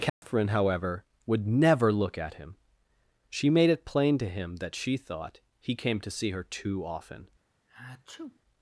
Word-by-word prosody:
Catherine, 110 -4 -1
however, 95 -2 0 0.2
would 110 -2 +1
never 125 -1 +6
look 100 -3 -1
at - - -6
him; - - -17 0.7
she 145 - +2
made 165 +1 +7
it 165 -1 +2
plain 145 0 +3
to 120 -4 -4
him 90 -2 -8
that 90 -1 -8
she 130 +1 -2
thought 135 - -11 0.2
he 125 - -4
came 120 -2 -1
to 100 - -10
see 105 +2 -3
her 95 -1 -7
too 95 +1 -6
often. 80 0 -11
105 Hz, 160 wpm, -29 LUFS, 95-130 Hz, 0.7 s, made